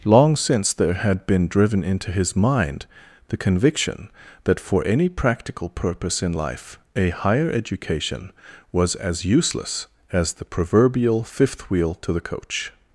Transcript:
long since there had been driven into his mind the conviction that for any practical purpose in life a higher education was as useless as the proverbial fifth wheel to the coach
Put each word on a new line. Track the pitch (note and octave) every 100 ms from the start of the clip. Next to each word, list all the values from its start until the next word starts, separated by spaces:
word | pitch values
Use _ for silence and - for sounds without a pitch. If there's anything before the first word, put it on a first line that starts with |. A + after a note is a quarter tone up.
long | G#2+ A2+ D3+
since | D3 - A#2+ F#2+
there | - E2+
had | F2+ G#2+ F#2+ -
been | F#2+ F2
driven | G2 G#2 G2+
into | E2+ F#2+ -
his | F#2+ F2 F#2
mind | A2 C#3 D#2 C#2 - - - _ _
the |
conviction | G#2+ G#2+ F#2 C3 - - - - - - -
that | - F2
for | - F#2+
any | - A#2 F3+
practical | F3+ C3 A2 - - F2
purpose | - F#2 E2+ F2+ -
in | F2+
life | E2 D2+ A#1+ - - _ -
a | F#2
higher | - G2 A#2 E3
education | A#2 G#2+ G2 - D#2+ - B1 F#2 _ - - _
was | F#2 F2+ -
as | F#2 E2+
useless | F#2 C3+ E3 - - - - _ _
as | F#2 E2
the | -
proverbial | - - F2 G#2 C3 B2+ A#2+ A2+
fifth | A#2 - C#3 - -
wheel | F2+ E2 F2
to | -
the | E2+
coach | - - - - - _ _